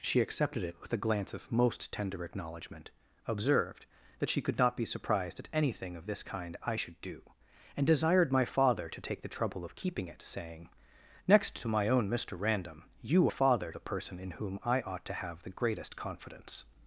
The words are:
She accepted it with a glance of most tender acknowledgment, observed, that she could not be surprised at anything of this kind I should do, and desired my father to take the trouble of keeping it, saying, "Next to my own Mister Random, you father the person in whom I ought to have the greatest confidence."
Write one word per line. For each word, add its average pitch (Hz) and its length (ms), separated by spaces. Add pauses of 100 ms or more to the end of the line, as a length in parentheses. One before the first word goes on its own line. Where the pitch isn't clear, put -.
She - 180
accepted 120 440
it 85 180
with - 120
a 101 100
glance 107 320
of - 160
most 120 400
tender 92 340
acknowledgment, 82 640 (380)
observed, 107 580 (320)
that - 140
she 139 100
could 127 160
not 123 180
be 120 80
surprised 98 560
at - 140
anything 120 420
of 82 120
this 104 160
kind 87 400
I - 120
should - 280
do, 82 220 (520)
and 147 100
desired 160 460
my 131 140
father 117 440
to - 120
take - 200
the - 80
trouble 95 360
of - 100
keeping 175 320
it, - 140
saying, 82 480 (580)
"Next 202 300
to - 100
my 107 220
own 117 200
Mister 110 280
Random, 87 480 (160)
you 143 280
father 110 420
the - 160
person 90 320
in 95 120
whom 98 340
I 123 160
ought 92 240
to - 80
have 85 300
the 95 160
greatest 107 380
confidence." - 680 (220)